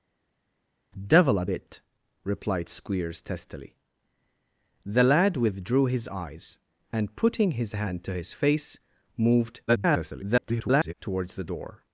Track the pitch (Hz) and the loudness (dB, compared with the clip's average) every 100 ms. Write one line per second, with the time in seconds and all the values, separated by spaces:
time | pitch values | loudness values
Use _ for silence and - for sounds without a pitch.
0 | _ _ _ _ _ _ _ _ _ 92 | _ _ _ _ _ _ _ _ _ -14
1 | 101 160 151 101 92 92 _ - _ _ | 4 6 6 2 0 -4 _ -20 _ _
2 | _ _ 98 98 - 92 85 - - 95 | _ _ -6 -4 -2 -2 -2 -6 -2 -2
3 | 85 82 - 92 - 76 - _ _ _ | -2 -6 -6 -8 -6 -12 -14 _ _ _
4 | _ _ _ _ _ _ _ _ 101 107 | _ _ _ _ _ _ _ _ -2 2
5 | 123 147 196 156 113 95 90 131 131 123 | 4 4 2 2 0 0 0 2 2 0
6 | 113 95 82 78 - - _ _ _ 113 | -4 -8 -8 -8 -10 -12 _ _ _ -4
7 | 104 - 226 233 202 117 110 104 104 90 | -4 0 0 2 0 0 -4 -2 -4 -4
8 | - 90 85 - 147 151 - - _ _ | -6 -6 -6 0 0 0 -2 -10 _ _
9 | _ - 113 120 117 - - 117 165 165 | _ 0 4 4 2 -6 0 2 2 0
10 | - 67 101 120 - 117 117 139 165 - | -2 -8 -2 -2 0 -4 2 2 0 -6
11 | - 92 90 - 90 82 80 107 _ | -4 -4 -4 -6 -6 -6 -8 -14 _